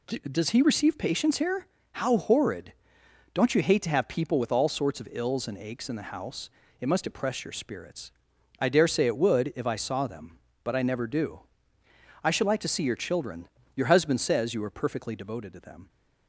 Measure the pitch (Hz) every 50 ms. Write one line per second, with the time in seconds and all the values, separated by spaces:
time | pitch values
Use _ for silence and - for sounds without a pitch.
0 | _ - - - _ 139 131 160 165 - - 240 294 320 - - 294 302 - -
1 | - - 170 - - 311 - - 294 359 370 392 - _ _ _ _ _ - -
2 | 190 240 247 196 - - 226 294 285 131 98 87 87 - - _ _ _ _ _
3 | _ _ _ _ _ _ _ 175 214 - - - 131 156 196 214 - 165 151 135
4 | 120 - - 160 160 - 170 135 120 - 127 123 143 147 - - 143 143 - -
5 | 113 - - 120 117 123 135 131 120 120 101 92 98 107 117 - - - 117 104
6 | 101 - 101 92 92 123 - - - - _ _ _ _ _ _ 123 131 175 190
7 | - - - - - 131 127 - - - - - - - 104 90 85 - - -
8 | - - _ _ _ _ _ _ _ _ _ _ 131 127 123 151 165 160 - -
9 | 139 120 107 123 165 202 156 123 127 143 - 135 113 120 110 107 - - 135 131
10 | 139 127 92 - 117 120 117 - _ _ _ _ _ 120 120 131 127 127 127 120
11 | 120 113 135 156 156 - - - - _ _ _ _ _ _ _ _ _ _ _
12 | - - - - - 156 160 - - 196 214 208 - 160 - - 165 127 113 -
13 | - - 175 180 139 107 82 85 87 - _ _ _ _ _ - 127 120 170 185
14 | 160 151 131 120 - - 170 127 113 117 113 113 104 104 _ - - 143 - 127
15 | - 120 110 98 101 98 110 120 107 95 87 87 - - 78 78 92 87 _ _
16 | _ _ _ _ _